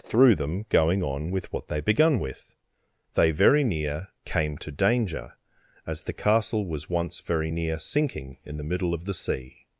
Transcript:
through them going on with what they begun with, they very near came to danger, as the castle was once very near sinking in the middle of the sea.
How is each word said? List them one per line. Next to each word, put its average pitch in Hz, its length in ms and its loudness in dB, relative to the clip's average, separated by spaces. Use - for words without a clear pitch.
through 120 340 6
them 80 340 -2
going 85 340 4
on 76 280 -2
with 95 220 -4
what 67 140 -6
they 78 140 -2
begun 123 380 2
with, - 360 -8
they 85 160 4
very 113 320 4
near 78 460 -2
came 76 320 -2
to - 140 -8
danger, 92 640 0
as 80 180 -4
the 90 100 -6
castle 107 520 0
was 78 240 -6
once 85 300 -2
very 80 300 -2
near 82 300 -2
sinking 69 680 -4
in 76 120 -8
the 76 80 -6
middle 87 300 -2
of 85 120 -6
the 98 80 -4
sea. 65 520 -6